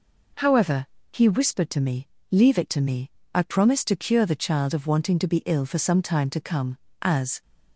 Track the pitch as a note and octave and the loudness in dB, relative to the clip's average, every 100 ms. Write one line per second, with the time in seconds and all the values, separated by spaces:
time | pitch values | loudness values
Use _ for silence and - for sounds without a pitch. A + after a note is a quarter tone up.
0 | _ _ _ - C#4+ C4 E3+ C3+ C3+ - | _ _ _ -2 2 2 2 -2 -4 -16
1 | _ - A3+ F#3 C#4 - E3 D3 C3+ B2+ | _ 2 2 4 -2 -2 -2 -2 -2 -4
2 | - - _ F#3+ B3+ G#3+ - C#3+ C3+ B2+ | -10 -20 _ 4 4 4 -2 -2 -2 -4
3 | C3 - - F3+ F3 - G#3+ C4+ - F#3+ | -8 -16 -6 -4 -2 2 2 2 -2 -6
4 | - A#3 G3 D3+ - D3+ C#3 D#3 D3 D3+ | 0 0 0 -2 -2 -2 -2 -4 0 -2
5 | D#3 E3+ E3+ E3+ - D3+ C3+ D#3+ - F3+ | 0 -2 0 -2 0 -2 -2 -4 0 0
6 | - D#3 C3+ D#3 - D#3 B2+ B2+ - - | 0 -2 -2 -4 -4 -4 -4 -8 -18 -6
7 | F#3 C#3+ C3 - _ _ _ | -2 -2 -2 -10 _ _ _